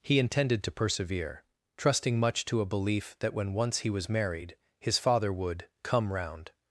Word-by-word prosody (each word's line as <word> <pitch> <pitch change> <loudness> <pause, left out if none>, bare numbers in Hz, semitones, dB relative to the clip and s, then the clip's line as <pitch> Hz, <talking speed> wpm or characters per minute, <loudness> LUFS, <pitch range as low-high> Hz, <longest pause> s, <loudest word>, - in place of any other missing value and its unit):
He 140 -1 +5
intended 125 -3 +2
to - - -2
persevere, 95 -5 -2 0.3
trusting 120 -2 +3
much 115 0 +2
to 115 -2 +1
a - - 0
belief 100 +1 -2
that 110 - -1
when 100 -2 -3
once 115 +2 +1
he 115 - -2
was 100 -4 -3
married 90 -6 -2 0.2
his - - +3
father 115 -5 +3
would 90 -2 -5 0.2
"come 115 -5 +1
round." 85 -4 -6
105 Hz, 180 wpm, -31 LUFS, 95-115 Hz, 0.3 s, He